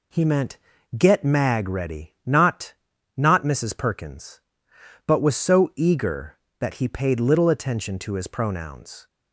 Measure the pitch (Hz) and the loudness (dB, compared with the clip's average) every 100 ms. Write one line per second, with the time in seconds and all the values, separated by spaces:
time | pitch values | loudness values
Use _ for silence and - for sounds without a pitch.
0 | _ - 160 147 135 - _ _ _ 113 | _ 0 2 0 -2 -8 _ _ _ 2
1 | 175 151 143 143 139 113 95 92 85 78 | 4 4 2 2 2 0 -2 -4 -6 -8
2 | 80 _ - 147 175 - - _ _ _ | -12 _ 0 4 4 0 -20 _ _ _
3 | _ - 147 175 147 139 113 - 120 - | _ 0 2 2 2 -2 -4 -4 -4 -4
4 | 78 69 - - _ _ _ _ - _ | -10 -14 -20 -20 _ _ _ _ -20 _
5 | - 147 151 - - 185 185 - 170 156 | 0 2 2 0 2 4 2 0 0 2
6 | 98 71 71 _ _ _ 113 - 123 - | -2 -4 -10 _ _ _ -8 -4 -6 -2
7 | 135 120 120 156 170 139 135 117 - 95 | -2 0 2 4 2 0 -2 -6 -6 -8
8 | - 98 90 - 110 90 80 65 - - | -6 -6 -6 -4 -4 -4 -8 -14 -18 -20
9 | _ _ _ | _ _ _